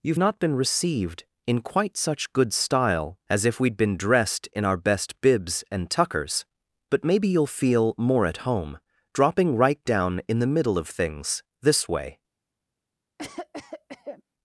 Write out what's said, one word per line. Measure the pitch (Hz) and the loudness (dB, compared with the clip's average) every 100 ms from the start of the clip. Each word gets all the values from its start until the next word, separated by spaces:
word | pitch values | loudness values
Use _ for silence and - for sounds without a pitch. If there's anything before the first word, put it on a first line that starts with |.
You've | - 160 | -2 2
not | 196 - | 0 2
been | 170 | 0
received | 131 131 - 175 139 87 85 _ _ - | 0 0 0 -2 0 -2 -6 _ _ -2
in | 120 | -2
quite | - 190 208 - | 0 -2 -2 -4
such | - 147 - | -4 -4 -2
good | 131 117 | 0 2
style | - - 131 120 85 76 92 _ | 0 0 2 2 0 -2 -10 _
as | 104 | 0
if | 110 - | 0 2
we'd | 127 104 | -2 2
been | 107 92 | 0 0
dressed | 101 127 107 - - | 2 2 2 -4 -8
in | 104 | -2
our | 101 92 | -2 0
best | 104 101 - - | 2 0 -2 0
bibs | 135 120 82 82 - | 2 2 0 -8 -6
and | 98 85 | -6 -4
tuckers, | - 170 80 71 - - _ _ _ _ | -2 0 -2 -4 -8 -8 _ _ _ _
but | 139 | -2
maybe | 156 202 196 | 2 0 2
you'll | 175 143 - | 2 0 0
feel | 131 120 113 - | 2 4 2 0
more | 120 131 90 | 2 2 2
at | - | -2
home, | 127 113 78 69 _ _ _ | -2 -2 -4 -12 _ _ _
dropping | - 143 170 175 117 | 2 2 2 0 4
right | 131 147 | 2 2
down | - 104 90 90 - | 0 2 2 -2 -2
in | 113 | 0
the | 123 | 0
middle | 156 123 90 | 0 0 -2
of | 78 | -4
things | - 82 73 69 - _ _ | -4 -4 -4 -8 -8 _ _
this | 139 147 - | 2 2 -2
way." | 80 67 - _ _ _ _ _ _ _ _ _ _ 302 - 330 311 - 311 _ 277 - 214 _ _ | -6 -6 -16 _ _ _ _ _ _ _ _ _ _ -14 -12 -14 -16 -16 -18 _ -16 -14 -16 _ _